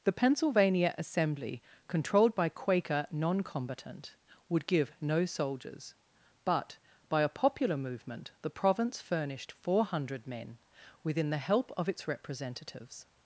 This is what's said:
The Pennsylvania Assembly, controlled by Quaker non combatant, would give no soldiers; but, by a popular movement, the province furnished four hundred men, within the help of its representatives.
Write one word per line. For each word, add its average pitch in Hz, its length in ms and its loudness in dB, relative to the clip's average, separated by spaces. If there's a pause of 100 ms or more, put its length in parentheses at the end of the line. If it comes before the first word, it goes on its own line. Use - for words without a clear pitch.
The 196 80 4
Pennsylvania 202 840 4
Assembly, 139 640 -2 (260)
controlled 208 460 4
by 170 160 0
Quaker 165 600 0
non 165 300 0
combatant, 131 760 -8 (340)
would 170 160 2
give 160 340 2
no 156 260 2
soldiers; 139 680 -6 (500)
but, - 360 0 (280)
by 156 140 2
a 151 80 4
popular 247 480 2
movement, 127 540 -8 (100)
the - 80 -4
province 226 500 2
furnished 143 520 -4
four 196 340 0
hundred 135 400 -6
men, 117 320 -10 (460)
within 156 260 0
the 151 80 0
help 202 400 0
of 165 100 -2
its - 200 -6
representatives. 131 1000 -8 (200)